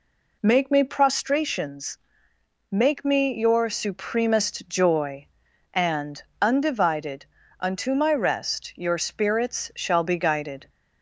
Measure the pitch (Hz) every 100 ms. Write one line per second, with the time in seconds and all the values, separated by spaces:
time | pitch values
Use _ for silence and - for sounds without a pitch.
0 | _ _ _ _ 208 247 269 277 277 -
1 | 277 - - 294 311 - 147 143 - -
2 | _ _ _ _ _ _ _ 202 254 285
3 | 277 277 277 226 226 233 226 - 208 190
4 | - 233 226 220 - - - - 180 160
5 | 143 139 147 _ _ _ _ 185 175 151
6 | 147 143 - _ 214 269 302 226 175 156
7 | 147 139 - _ _ _ 185 190 254 269
8 | 311 294 180 113 - - - - 175 170
9 | - - 208 220 247 - - - - 175
10 | 170 175 170 151 147 135 - _ _ _